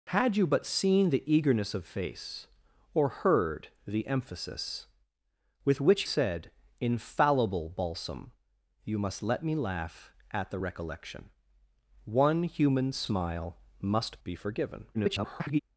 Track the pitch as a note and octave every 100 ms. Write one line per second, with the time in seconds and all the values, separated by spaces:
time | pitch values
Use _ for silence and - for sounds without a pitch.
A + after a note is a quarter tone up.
0 | - F#3 B3+ G3+ E3+ C#3+ - - F#3+ F#3+
1 | F#3+ C3+ - D3+ C#3+ A2+ G2+ G2+ - G#2+
2 | F2 - - - - _ _ _ _ D#3+
3 | C#3+ - G3 C#3+ E2 D2+ - _ - G#2
4 | - C3+ B2 - - - - - - _
5 | _ _ _ _ _ _ - C#3 C#3 G3
6 | - - A2+ E2+ - _ _ _ A#2+ A#2
7 | - - D3 C#3 A2 F#2 D#2+ F2 F2 E2
8 | - C2+ - _ _ _ _ _ - G#2+
9 | G2+ - G#2 A#2+ D#3 D#3 G#2+ F2+ E2 -
10 | - _ _ G#2 F#2 F#2+ F2+ E2+ E2 D2+
11 | - - - _ _ _ _ _ _ -
12 | - A2+ C#3+ E3 E3+ - D3 C3+ C3 -
13 | - G2+ E2+ E2+ E2+ - - _ G2 G#2+
14 | - - - F2+ G2+ A#2 C#3 - - A2+
15 | G2+ - G#2 - - D3+ _